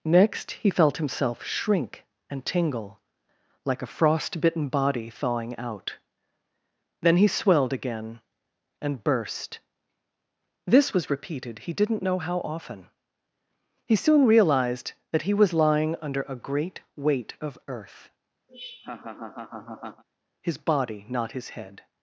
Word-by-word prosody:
Next 180 Hz, +6 st, +4 dB
he 205 Hz, -, +1 dB
felt 155 Hz, -7 st, +4 dB
himself 140 Hz, -5 st, -2 dB
shrink 190 Hz, -, -1 dB, 0.2 s
and 135 Hz, -2 st, -7 dB
tingle, 125 Hz, -, -2 dB, 0.6 s
like -, -, -2 dB
a -, -, -4 dB
frost 160 Hz, +2 st, +1 dB
bitten 165 Hz, -3 st, +1 dB
body 135 Hz, -4 st, -1 dB
thawing 120 Hz, -1 st, -3 dB
out. 120 Hz, -4 st, -6 dB, 1.1 s
Then 170 Hz, 0 st, +6 dB
he 205 Hz, +4 st, +7 dB
swelled 155 Hz, -9 st, +3 dB
again, 115 Hz, -3 st, -6 dB, 0.6 s
and 145 Hz, -6 st, -4 dB
burst. -, -, -2 dB, 1.1 s
This 275 Hz, 0 st, +6 dB
was 180 Hz, -5 st, 0 dB
repeated, 135 Hz, -, -5 dB
he 170 Hz, -, -6 dB
didn't 210 Hz, +4 st, 0 dB
know 185 Hz, -1 st, 0 dB
how 175 Hz, +2 st, -2 dB
often. 150 Hz, -, -8 dB, 1.0 s
He 220 Hz, -, +4 dB
soon 295 Hz, +4 st, +5 dB
realized 140 Hz, -, +4 dB, 0.2 s
that 160 Hz, -, 0 dB
he 200 Hz, +5 st, 0 dB
was 205 Hz, -4 st, +5 dB
lying 155 Hz, 0 st, +3 dB
under 140 Hz, -3 st, -3 dB
a 135 Hz, -, -6 dB
great 145 Hz, +8 st, -4 dB
weight 140 Hz, -5 st, -1 dB
of 150 Hz, -3 st, -7 dB
earth; -, -, -12 dB, 2.3 s
his 170 Hz, -3 st, -3 dB
body, 120 Hz, -10 st, -2 dB
not 120 Hz, -2 st, -3 dB
his 130 Hz, -2 st, -8 dB
head. 100 Hz, +1 st, -13 dB
150 Hz, 125 wpm, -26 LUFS, 125-175 Hz, 2.3 s, he